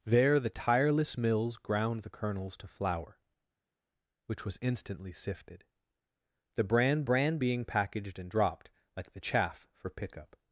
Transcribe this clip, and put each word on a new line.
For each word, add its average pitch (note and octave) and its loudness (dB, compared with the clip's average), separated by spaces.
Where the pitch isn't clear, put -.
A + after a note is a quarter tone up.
There B2+ 4
the A#2+ -2
tireless D3 2
mills A2+ 0
ground A2 -2
the G#2+ -12
kernels G2 -6
to - -16
flour, F2 -4
which - -8
was - -6
instantly F#2+ -6
sifted, - -10
the A2 2
bran B2+ 4
bran C3+ 2
being B2 0
packaged G2+ -2
and F2+ -10
dropped G2 0
like - -12
the G2 -14
chaff - -2
for - -10
pickup. - -12